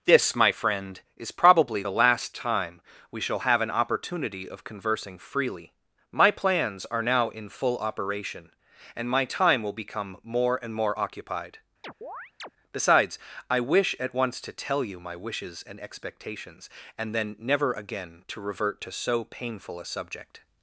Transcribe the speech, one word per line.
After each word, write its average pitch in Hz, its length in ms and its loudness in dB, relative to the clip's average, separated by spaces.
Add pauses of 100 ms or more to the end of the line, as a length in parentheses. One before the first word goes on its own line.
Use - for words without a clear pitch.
"This, - 300 8
my 113 160 6
friend, 98 480 -2 (160)
is - 160 -12
probably 143 520 6
the 98 120 0
last 120 440 4
time 92 480 -2 (280)
we 113 80 -8
shall 104 220 -2
have 120 220 4
an 110 80 -2
opportunity 113 760 -2
of - 160 -12
conversing 104 540 -4
freely; 104 560 -4 (380)
my 175 200 6
plans 151 540 -2
are 117 160 -2
now 120 300 2
in 107 180 -12
full 123 300 -2
operation, 101 720 -4 (440)
and 120 140 -4
my 131 160 2
time 143 380 2
will 104 100 -2
become 101 500 -8
more 123 380 2
and 113 140 -8
more 107 240 2
occupied. 92 600 -6 (1120)
Besides, 131 480 2 (280)
I 127 120 2
wish 165 400 2
at 127 140 -4
once 127 260 0
to - 120 -10
tell 139 320 -2
you 95 140 -6
my 87 160 -8
wishes 92 480 -8
and 104 180 -14
expectations, - 880 -12 (300)
and 110 160 -4
then 107 240 -2
never 135 360 2
again 95 520 -10
to - 140 -12
revert 101 400 -2
to - 100 -10
so 117 360 -2
painful 107 520 -10
a 85 80 -12
subject. - 540 -10 (240)